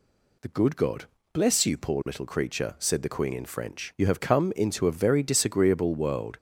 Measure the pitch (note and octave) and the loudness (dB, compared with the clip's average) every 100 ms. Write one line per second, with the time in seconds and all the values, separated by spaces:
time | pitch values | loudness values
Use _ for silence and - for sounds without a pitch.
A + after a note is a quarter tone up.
0 | _ _ _ _ F2 - B2 - C#2+ A1 | _ _ _ _ -8 0 0 2 -2 -2
1 | - _ _ D#3 A3+ - - D#2 - C#2 | -12 _ _ 0 2 2 0 0 -2 -2
2 | C2+ - C2+ - B1+ - A#1 - - D#2 | -2 -8 -6 -4 -4 -2 -6 -4 -2 -2
3 | C#2+ - C#2 B1+ C2 - A1+ G1+ - - | -2 -2 -4 -4 -8 -8 -8 -10 -14 0
4 | G2 F2 - C3+ F3+ - G#2+ - F2+ D#2+ | 2 2 2 2 2 0 0 2 0 2
5 | G2+ C#3+ C#3 C3 G#2+ G2 F#2+ F2+ F2 D#2 | 2 2 2 0 0 4 4 4 0 0
6 | D2+ B1+ A1 A1 | -2 -2 -6 -12